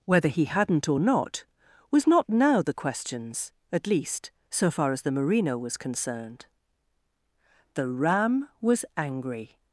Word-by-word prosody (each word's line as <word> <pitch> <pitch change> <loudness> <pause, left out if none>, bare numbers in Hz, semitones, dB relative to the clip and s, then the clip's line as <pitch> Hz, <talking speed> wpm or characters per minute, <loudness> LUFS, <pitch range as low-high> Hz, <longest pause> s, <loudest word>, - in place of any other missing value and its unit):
Whether 180 -4 +4
he 155 +2 +1
hadn't 170 -2 +1
or 140 -2 +2
not 250 - +1 0.5
was 295 +1 +4
not 330 -7 +6
now 265 +5 +5
the 145 - -3
questions, 120 -4 -6 0.2
at 175 +3 -2
least 210 - -2 0.2
so 180 -5 +2
far 140 -4 0
as 135 - -5
the 145 - -1
Merino 140 - +1
was 120 0 -5
concerned. 120 -1 -6 1.3
The 135 - -2
ram 205 - +1
was 235 +1 +2
angry. 130 -7 -6
150 Hz, 140 wpm, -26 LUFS, 130-210 Hz, 1.3 s, not